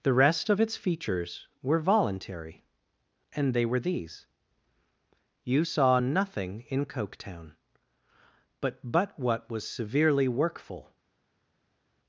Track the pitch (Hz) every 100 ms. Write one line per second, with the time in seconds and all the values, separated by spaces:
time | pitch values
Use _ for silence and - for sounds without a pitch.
0 | 139 123 139 170 - 196 220 - 185 170
1 | - 90 85 - - _ 131 160 156 214
2 | 123 95 - 87 80 - _ _ _ _
3 | _ _ _ - 139 120 117 123 127 156
4 | 82 - _ _ _ _ _ _ _ _
5 | _ _ _ _ 123 135 165 - 135 127
6 | 127 165 196 - 92 107 - 135 143 135
7 | 101 - - 85 82 _ _ _ _ _
8 | _ _ _ _ _ _ 135 127 123 156
9 | 196 - 123 113 - 113 - - 107 135
10 | 156 139 135 120 160 - - 85 - _
11 | _ _ _ _ _ _ _ _ _ _